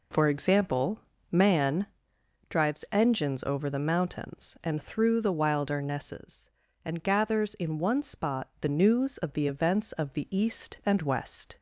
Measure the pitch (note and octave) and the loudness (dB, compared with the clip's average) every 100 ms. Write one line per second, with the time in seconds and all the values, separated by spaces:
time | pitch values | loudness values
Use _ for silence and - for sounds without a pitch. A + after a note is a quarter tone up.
0 | _ - D3+ D3 - G3 F#3+ B2+ C#3+ A3 | _ 2 2 2 2 2 2 0 -2 -4
1 | _ _ _ E3+ G3+ E3+ C#3 D#3+ G3+ _ | _ _ _ 4 4 4 2 0 -4 _
2 | _ _ _ _ _ E3+ D3+ D3+ - G3+ | _ _ _ _ _ 0 0 -2 -2 2
3 | A#3 A#3 D3 C3+ - C#3 C#3+ C#3 D3 E3+ | 2 2 0 -2 -2 -2 -2 -2 0 0
4 | F3+ - - - - - E3 D3+ - - | 0 -4 -12 -14 -18 -8 -4 -4 -4 0
5 | A3+ A3+ G#3+ D#3+ D3+ D3 D3 D3 C#3+ D3 | 2 2 0 0 2 2 0 -2 -2 -4
6 | - - - - _ _ _ _ - E3+ | -6 -14 -14 -20 _ _ _ _ -8 -4
7 | F#3+ G3+ G#3+ A3 G#3+ - E3 D#3 F3+ C4 | 0 0 2 0 0 -4 -4 0 0 0
8 | C#4+ - D3+ C3+ - _ C#3+ D3 G3+ A#3+ | -2 -6 -4 -4 -8 _ -2 4 4 4
9 | C4+ - D3+ D3+ D3 C#3 E3 G3+ - - | 0 -4 -4 -2 -2 0 2 2 -2 -6
10 | C#3+ - - F#3+ A3 - - - - G3+ | -4 -4 -2 -2 -2 -4 -12 -4 0 0
11 | D3 B2+ - - - - | 2 -2 -4 -14 -16 -18